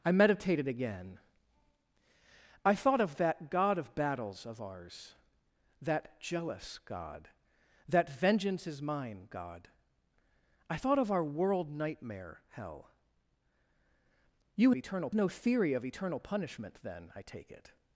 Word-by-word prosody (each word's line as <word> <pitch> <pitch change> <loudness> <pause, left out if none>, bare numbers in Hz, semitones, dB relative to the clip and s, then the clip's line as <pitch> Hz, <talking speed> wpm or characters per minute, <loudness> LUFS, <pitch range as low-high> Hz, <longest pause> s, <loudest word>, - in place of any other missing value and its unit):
I 170 - +4
meditated 185 -6 +5
again. 105 -8 -5 1.5
I 200 +1 +7
thought 270 +5 +4
of 175 -10 -1
that 165 -2 0
God 195 +2 +3
of 165 - -6
Battles 125 - -3
of 115 0 -12
ours, 90 -3 -13 0.7
that 155 -1 -3
Jealous 170 +1 -6
God, - - -12 0.6
that 170 -1 +4
Vengeance 190 +5 +2
is 145 -3 -8
mine 130 -10 -6
God. 85 -3 -12 1.0
I - - -2
thought 275 +2 +2
of 255 -6 +2
our 180 -4 +2
world 175 +2 0
nightmare 120 - -8
Hell. - - -13 1.7
"You 250 +5 +8
eternal 195 -8 -5
no 205 -4 +3
theory 220 - +2
of 125 -1 -2
eternal 185 +8 -5
punishment 200 -9 -7
then, 85 -1 -12
I - - -12
take - - -16
it?" - - -20
155 Hz, 125 wpm, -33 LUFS, 120-195 Hz, 1.7 s, You